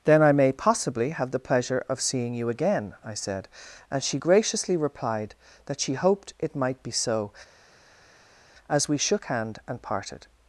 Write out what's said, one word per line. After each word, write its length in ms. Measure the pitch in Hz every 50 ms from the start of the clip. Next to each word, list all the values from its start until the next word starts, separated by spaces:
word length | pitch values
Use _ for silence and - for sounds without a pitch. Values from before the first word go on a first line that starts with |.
| _
"Then 160 | 156 151 156 156
I 80 | 147
may 200 | 143 143 135 131
possibly 600 | 131 - - 214 226 - - 156 143 113 113 143
have 200 | 165 147 135 127
the 80 | 135 131
pleasure 460 | - - 143 123 120 - 131 127 -
of 140 | - 131 -
seeing 320 | - - - 131 120 120 120
you 160 | 120 117 117
again," 460 | 117 117 151 190 208 147 104 92 - - -
I 100 | 117 107
said, 340 | - - 104 98 95 95 - - - - - - - - _
and 140 | 143 139 -
she 140 | - -
graciously 640 | 135 - 160 185 214 220 - - 208 - - 185
replied 580 | 165 151 139 _ - - 117 110 107 107 104 - _ _ - - _ _
that 160 | - 143 -
she 140 | - - 135
hoped 380 | 131 170 185 202 196 - - - -
it 160 | - 151 -
might 280 | 147 127 131 131 _ _
be 80 | 120
so, 420 | 117 - - 127 113 110 104 101 _ - - - _ _ _ _ _ - _ - - _ - - - - - _ - - - - - - _
as 200 | - 151 147 -
we 100 | - 147
shook 280 | 135 - - 202 208 -
hand 340 | - 139 117 110 110 107 - _
and 160 | - 127 117
parted. 460 | - - 107 98 101 - - 71 - _ _ _ _